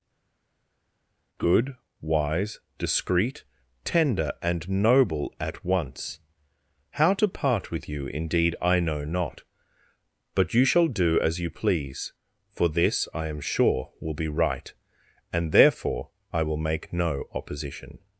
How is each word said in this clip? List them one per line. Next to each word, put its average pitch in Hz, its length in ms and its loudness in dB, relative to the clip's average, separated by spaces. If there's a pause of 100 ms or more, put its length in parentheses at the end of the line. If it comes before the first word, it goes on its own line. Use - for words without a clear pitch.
(1400)
good, 113 360 2 (260)
wise, 78 580 0 (200)
discreet, - 680 -2 (400)
tender, 113 480 0 (100)
and 87 260 -2
noble 98 720 2
at 82 260 -6
once! 87 540 -4 (760)
how 165 180 2
to 196 160 0
part 127 420 -2
with - 160 -4
you, 71 200 -4
indeed, 82 540 0
I 90 200 2
know 76 240 -2
not, 82 380 -4 (920)
but 92 180 2
you 120 120 4
shall 170 240 2
do 87 320 2
as 82 180 0
you 87 100 -2
please, 78 640 -4 (360)
for - 180 0
this 85 480 2
I 80 140 -2
am 76 100 -4
sure 76 600 0
will 78 140 -4
be 80 140 -2
right, 73 440 -2 (580)
and 82 220 -2
therefore 85 580 4 (220)
I 82 100 0
will 78 140 -2
make 78 360 -4
no 82 400 -2
opposition." 71 680 -8 (180)